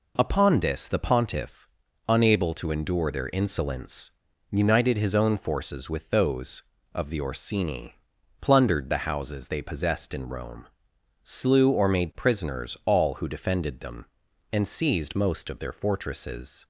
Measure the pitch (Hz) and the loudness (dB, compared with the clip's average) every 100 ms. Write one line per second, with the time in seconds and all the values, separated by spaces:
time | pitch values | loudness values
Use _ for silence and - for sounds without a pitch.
0 | _ - 127 196 202 131 78 67 - - | _ -2 0 4 4 4 2 -2 -2 -2
1 | - 120 120 76 - - _ _ _ _ | 2 2 2 -4 -6 -14 _ _ _ _
2 | - 113 113 104 87 82 80 76 76 87 | 0 4 6 4 2 -2 -2 -2 0 0
3 | 78 71 64 95 101 - 73 64 - - | 0 -2 -4 -2 0 0 -2 -4 -4 -4
4 | - _ _ _ _ 101 104 113 123 107 | -4 _ _ _ _ 2 4 4 4 0
5 | 104 107 110 104 - 73 - 67 65 80 | 2 2 2 0 -2 -2 -4 -4 -4 -6
6 | - 110 82 64 65 - _ _ _ - | 0 2 2 0 -4 -6 _ _ _ -8
7 | 73 78 67 - - 101 85 64 58 _ | -4 -4 -4 -2 -2 0 -2 -4 -12 _
8 | _ _ _ _ - 135 123 78 65 71 | _ _ _ _ 4 6 6 2 0 -2
9 | 78 73 67 71 64 76 69 73 85 78 | -2 -4 -6 -8 -6 -6 -6 -4 -2 -2
10 | - 71 64 64 60 58 - _ _ _ | -4 -4 -6 -8 -10 -14 -18 _ _ _
11 | _ _ - - 127 135 135 98 98 95 | _ _ -2 0 4 6 4 4 2 2
12 | 87 - 127 113 78 64 60 - - 98 | 0 0 0 0 -2 -6 -8 -6 2 2
13 | 76 67 78 76 - 92 76 64 64 58 | 2 -2 -6 -4 -2 -2 -2 -6 -12 -12
14 | - _ _ _ _ 107 98 - 160 92 | -18 _ _ _ _ -2 0 2 0 0
15 | 73 95 101 80 - 65 67 - 104 98 | -2 0 0 -2 -6 -6 -8 -4 -2 -2
16 | - 67 67 60 64 - | -4 -4 -4 -6 -8 -8